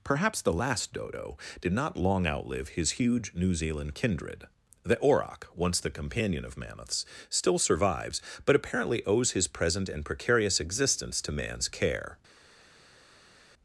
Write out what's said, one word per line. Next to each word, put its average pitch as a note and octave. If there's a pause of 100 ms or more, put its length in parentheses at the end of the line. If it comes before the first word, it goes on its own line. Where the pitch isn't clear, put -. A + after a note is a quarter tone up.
Perhaps F3
the F2+
last B2
dodo - (220)
did F2
not C3+
long F#2
outlive B1+
his E2
huge A#2+
New F2+
Zealand D#2
kindred. D#2 (380)
The A2+
auroch, A2
once F2
the C#2+
companion D#2
of B1
mammoths, A1 (240)
still F3+
survives, D#2+ (260)
but C#3
apparently -
owes A#2+
his -
present F#2
and D2+
precarious G#2+
existence -
to -
man's A#1+
care. B1 (1500)